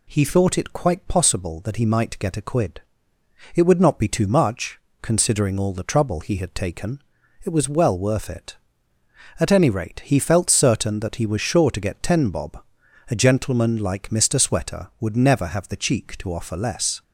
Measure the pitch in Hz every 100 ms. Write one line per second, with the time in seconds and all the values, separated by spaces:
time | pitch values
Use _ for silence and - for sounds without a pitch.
0 | - 147 139 175 180 - - - 175 175
1 | - 180 - 98 87 80 - 98 113 113
2 | 113 - 98 107 - 127 95 - _ _
3 | _ _ _ _ - - 170 185 175 -
4 | 107 - 98 139 117 117 - - _ _
5 | - 110 - 104 98 98 98 92 90 147
6 | 139 80 - 98 92 - 92 - 101 139
7 | _ _ _ _ - 160 135 147 160 90
8 | 101 107 - 80 - - _ _ _ _
9 | _ _ - - 165 196 123 95 82 -
10 | - 143 - 170 180 - 131 110 110 104
11 | 107 - 110 107 - 175 151 104 95 -
12 | - 170 120 80 76 - _ _ _ _
13 | - 107 127 131 - 120 113 113 98 98
14 | - 110 - 135 - 98 - 82 90 _
15 | 110 113 131 127 87 95 - 98 - 117
16 | - - 95 85 - 82 113 - - -
17 | _